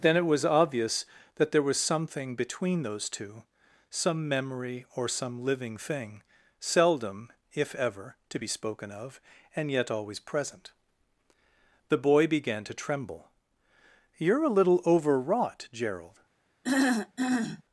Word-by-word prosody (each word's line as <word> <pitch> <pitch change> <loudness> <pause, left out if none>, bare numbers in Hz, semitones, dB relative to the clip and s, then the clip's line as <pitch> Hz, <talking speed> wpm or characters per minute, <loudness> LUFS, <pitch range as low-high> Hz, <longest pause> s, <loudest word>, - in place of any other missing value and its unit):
Then 165 -1 +6
it 175 - +3
was 150 -2 +3
obvious 150 -8 +3 0.3
that 155 - +2
there 155 - +6
was 140 -2 +1
something 155 -5 -1
between 175 +8 -2
those 105 -4 -4
two, 110 +3 -10 0.5
some 160 -4 0
memory 130 -2 -3
or 125 -2 -2
some 120 -1 -3
living 125 -4 -2
thing, 110 -6 -7 0.4
seldom, 120 - +2 0.2
if 145 -2 -2
ever, 110 -7 -4
to - - -5
be - - -8
spoken 110 -1 -5
of, 130 +6 -13 0.4
and 155 -2 -2
yet 125 -4 0
always 105 -3 -5
present. - - -6 1.2
The 155 - +4
boy 145 +3 +6
began 130 -9 -1
to - - -9
tremble. 140 -4 -6 0.9
"You're 225 - +3
a 265 -9 +2
little 180 -2 +6
overwrought, 150 -6 +2
Gerald 100 -8 -6
135 Hz, 130 wpm, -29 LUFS, 115-155 Hz, 1.2 s, Then